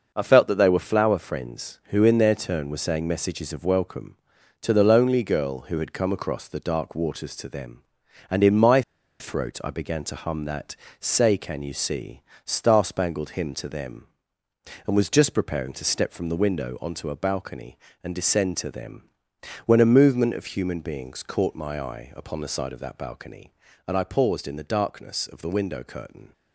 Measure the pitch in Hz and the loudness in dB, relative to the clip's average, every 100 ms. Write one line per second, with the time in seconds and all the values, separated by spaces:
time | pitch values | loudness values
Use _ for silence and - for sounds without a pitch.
0 | _ - 101 131 110 98 98 90 - 107 | _ -6 6 6 6 4 6 4 2 2
1 | 110 95 - 69 62 58 - - _ 104 | 4 2 -2 -8 -8 -12 -16 -18 _ 4
2 | 110 113 110 107 - 85 71 73 - 80 | 4 6 4 2 -2 -4 -4 -6 -4 -2
3 | 82 82 - 85 76 76 85 92 90 - | -2 -4 -4 -8 -10 -6 0 0 0 -10
4 | 50 _ _ _ _ _ - 107 101 113 | -14 _ _ _ _ _ 2 4 6 6
5 | 127 127 101 85 69 67 - 82 80 - | 6 0 0 -2 -2 -6 -6 -4 -4 -4
6 | 92 98 - 64 - 78 - 80 71 80 | -2 -2 -4 -6 -8 -8 -4 -4 -4 -4
7 | 82 73 76 - - 73 62 58 _ _ | -4 -6 -12 -12 -12 -10 -12 -16 _ _
8 | _ - _ 95 101 104 113 135 - _ | _ -20 _ 6 6 8 6 6 2 _
9 | _ _ - 76 60 - - 82 78 80 | _ _ -8 -6 -6 -8 -8 -8 -6 -6
10 | 73 76 - 80 73 73 - - - _ | -6 -8 -6 -6 -6 -8 -10 -18 -20 _
11 | - - 117 98 - 73 71 - - 69 | -4 2 2 2 -4 -8 -8 -8 -6 -6
12 | 52 62 _ - - - 117 110 95 - | -8 -16 _ -20 -10 -2 4 4 2 -2
13 | 87 76 76 - 78 69 - 76 65 57 | -4 -4 -8 -6 -6 -6 -8 -8 -10 -12
14 | 60 _ _ _ _ _ - - - 101 | -20 _ _ _ _ _ -20 -10 0 2
15 | 101 143 147 - - 71 65 - - - | 4 4 4 0 -2 -4 -6 -6 -6 -2
16 | - - 85 85 101 87 62 64 82 85 | -4 -4 -6 0 0 0 -6 -8 -8 -8
17 | 78 73 95 98 - 65 58 _ _ _ | -8 -4 -4 -4 -8 -14 -14 _ _ _
18 | 85 90 - 107 95 85 73 64 55 53 | -8 -6 -2 0 0 -4 -8 -10 -14 -16
19 | _ _ _ _ - - - 117 117 127 | _ _ _ _ -18 -8 4 6 8 8
20 | 143 123 120 101 - 101 90 87 80 71 | 6 4 0 -2 -6 -4 -4 -4 -6 -8
21 | 64 - - - 95 - 73 73 65 57 | -10 -14 -6 -2 -2 -2 -6 -6 -8 -10
22 | 65 - - 78 76 - 65 62 64 - | -14 -16 -10 -8 -6 -6 -6 -8 -12 -10
23 | 62 58 - 52 - _ _ _ - 95 | -12 -12 -16 -18 -20 _ _ _ -4 -2
24 | 92 - 123 85 71 73 - 107 101 - | 0 0 2 0 -6 -10 -2 -2 -2 -6
25 | 50 - - - 82 98 98 69 64 65 | -12 -10 -10 -8 -4 -2 -4 -6 -10 -14
26 | 50 - 52 _ _ | -14 -20 -20 _ _